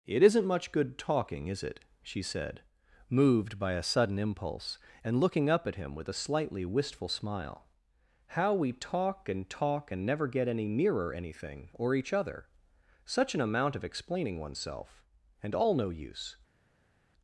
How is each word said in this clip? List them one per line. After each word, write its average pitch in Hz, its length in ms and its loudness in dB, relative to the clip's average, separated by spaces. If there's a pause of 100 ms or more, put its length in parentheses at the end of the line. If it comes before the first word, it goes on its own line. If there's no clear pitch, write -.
"It 123 180 4
isn't 208 240 8
much 180 240 0
good 131 260 0
talking, 87 500 -2
is 98 140 -4
it?" - 200 -8 (200)
she - 220 -6
said, - 400 -6 (440)
moved 120 520 4
by 95 140 0
a 87 100 0
sudden 104 340 2
impulse, 101 640 -4 (240)
and 117 160 2
looking 160 280 4
up 160 200 2
at 98 80 -4
him 73 180 -6
with 78 160 -6
a - 140 -6
slightly 143 420 -2
wistful 101 420 -2
smile. 90 600 -6 (600)
"How 196 280 0
we 147 160 2
talk 185 580 -4
and 95 180 -2
talk 143 440 -2
and 92 120 -2
never 147 240 0
get 127 200 0
any 113 200 0
nearer 107 460 2
anything 76 600 -10
or 123 200 0
each 135 200 0
other. - 340 -4 (580)
Such - 300 0
an 165 60 2
amount 123 340 2
of - 80 -4
explaining 143 560 -4
oneself, 69 680 -8 (380)
and 104 100 -4
all 214 220 4
no 104 160 2
use. 71 460 -10 (880)